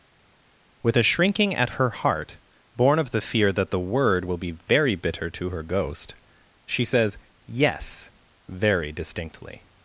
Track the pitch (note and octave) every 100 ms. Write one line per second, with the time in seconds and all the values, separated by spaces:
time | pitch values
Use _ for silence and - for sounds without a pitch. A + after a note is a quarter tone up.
0 | _ _ _ _ _ _ _ _ A#2 A#2+
1 | A2+ - F#3 G3+ G#3 - B2 - B2+ -
2 | C#3 D#2+ D#2 - _ _ _ - B2+ D#3
3 | C#3+ A#2 - A#2 G2+ F#2+ F#2+ F#2 F2+ A#2+
4 | B2+ F2+ F2+ F2 F2 E2 - C#3 D3 F#2
5 | F2 - E2+ - F2+ E2+ D#2+ F#2+ D2 D2
6 | - - _ _ _ _ - - A#2+ B2
7 | A2 - _ _ - A#2 C#3+ D2+ - -
8 | - _ _ _ - F#2 G#2+ F#2 D2+ D2+
9 | D#2+ - E2 - - - _ _